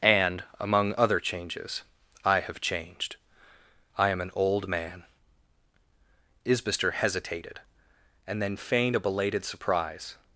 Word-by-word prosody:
"And, 95 -4 +6 0.2
among 100 0 +3
other 115 -2 +5
changes, 85 -2 -5 0.4
I - - +7
have - - -8
changed. - - -3 0.8
I 100 0 +5
am 90 -2 -1
an 90 +1 -5
old 95 0 +1
man." 85 0 -4 1.4
Isbister 125 -1 +2
hesitated, 85 0 -2 0.7
and 105 +3 -4
then 100 0 -1
feigned 120 +2 +2
a - - +3
belated 100 +1 0
surprise. - - -2
100 Hz, 115 wpm, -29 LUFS, 90-105 Hz, 1.4 s, I